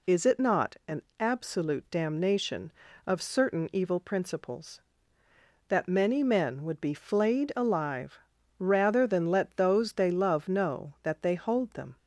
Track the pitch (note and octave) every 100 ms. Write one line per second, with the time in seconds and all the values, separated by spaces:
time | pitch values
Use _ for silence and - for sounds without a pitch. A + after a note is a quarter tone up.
0 | - F3+ B3+ B3+ C4 F#3 A2+ - - D3+
1 | _ _ A3 B3 - G3 D#3+ C#3+ - F3
2 | D#3 D#3 F#3 G3+ - - D#3+ _ - -
3 | - F#3 - - C4 E3 E3 G3 F3+ F3+
4 | - F#3+ F3+ D#3+ - B2 D#3+ - _ _
5 | _ _ _ _ _ _ _ F#3 - F#3
6 | G3+ C4+ C4+ G#3 C#3+ C3+ D#3 D3+ D3 D3
7 | - G#3 G#3+ B3+ C#4+ B3+ A#3+ F3 D3 C3
8 | C#3 - _ _ _ _ F#3+ G3 G3+ A#3+
9 | B3 F#3 E3+ F#3+ - - F#3 G3+ A3+ -
10 | F3+ F3+ F#3+ D#3 E3+ F#3+ F3+ C3 C#3+ -
11 | D#3+ D#3 F3 F3 - A#3+ B3+ - C#3 C3